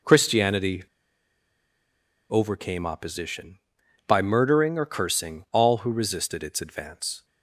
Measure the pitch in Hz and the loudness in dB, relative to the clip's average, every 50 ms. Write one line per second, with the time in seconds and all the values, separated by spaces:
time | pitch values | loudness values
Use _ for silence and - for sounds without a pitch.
0 | _ - 156 147 - - - 110 101 98 104 98 95 95 92 90 - _ _ _ | _ 8 6 6 6 2 0 0 2 2 0 0 -2 -2 -4 -6 -10 _ _ _
1 | _ _ _ _ _ _ _ _ _ _ _ _ _ _ _ _ _ _ _ _ | _ _ _ _ _ _ _ _ _ _ _ _ _ _ _ _ _ _ _ _
2 | _ _ _ _ _ _ 113 110 107 104 101 - - - 92 87 87 85 80 - | _ _ _ _ _ _ 0 0 0 0 -4 -6 -4 -6 -6 -4 -4 -6 -6 -6
3 | - 82 - 85 85 - - - - 82 92 _ _ _ _ _ _ _ _ _ | -10 -10 -8 -8 -8 -8 -10 -12 -14 -20 -20 _ _ _ _ _ _ _ _ _
4 | _ - 107 98 98 98 107 120 131 131 151 151 156 156 165 165 147 - - - | _ 2 2 2 4 2 2 2 4 4 4 2 2 0 -2 -6 -6 -6 -4 -4
5 | 95 85 - - - 82 80 78 - _ - 113 117 120 120 113 113 120 113 113 | -2 -2 -2 -4 -4 -6 -12 -14 -14 _ 2 4 4 4 4 2 -2 -4 -2 -2
6 | 110 101 95 82 - - - 82 76 76 - - 82 76 - - 73 73 73 _ | -2 -4 -4 -6 -6 -6 -6 -8 -8 -8 -8 -10 -10 -10 -12 -12 -12 -12 -14 _
7 | - - - - _ _ _ _ | -10 -10 -10 -12 _ _ _ _